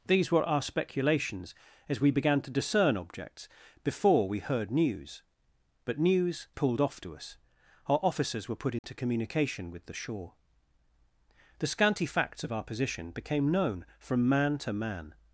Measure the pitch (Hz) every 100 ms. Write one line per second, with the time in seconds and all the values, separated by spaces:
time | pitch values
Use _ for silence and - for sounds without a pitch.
0 | - 190 170 165 170 147 - - - -
1 | 135 156 - 98 90 - - - - 120
2 | 143 135 151 143 135 131 - 214 175 101
3 | 85 - - - - - - _ - -
4 | 202 151 95 101 - 127 101 135 156 87
5 | 71 - _ _ _ _ _ _ - 123
6 | 175 185 180 165 - - 139 117 143 -
7 | 87 73 - - _ _ _ _ - 147
8 | 185 - 143 117 98 113 135 117 - -
9 | 120 117 113 156 139 - 87 85 - -
10 | - 107 85 _ _ _ _ _ _ _
11 | _ _ _ _ _ _ 151 - 214 202
12 | 160 - - - - 113 - 110 131 -
13 | 85 - - 151 143 180 165 90 - _
14 | - 127 123 139 143 147 - 104 110 92
15 | 78 - _